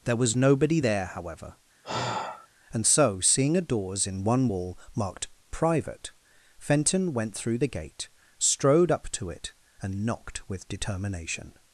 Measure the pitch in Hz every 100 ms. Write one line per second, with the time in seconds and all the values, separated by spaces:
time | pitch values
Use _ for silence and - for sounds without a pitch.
0 | - 117 123 123 135 139 147 165 127 101
1 | 90 95 85 80 - - _ _ - -
2 | - 113 - - - _ _ 123 107 -
3 | 135 95 - - 135 180 170 117 95 98
4 | 101 95 98 127 127 95 90 90 - -
5 | 98 - - - _ - 165 160 - -
6 | - _ _ - _ - - 147 147 190
7 | 185 120 110 - 117 117 143 92 76 -
8 | - _ _ _ - - 139 156 175 135
9 | - - 90 - - _ _ - 101 98
10 | 110 107 - - - 95 - 98 - 95
11 | 101 90 80 - - - _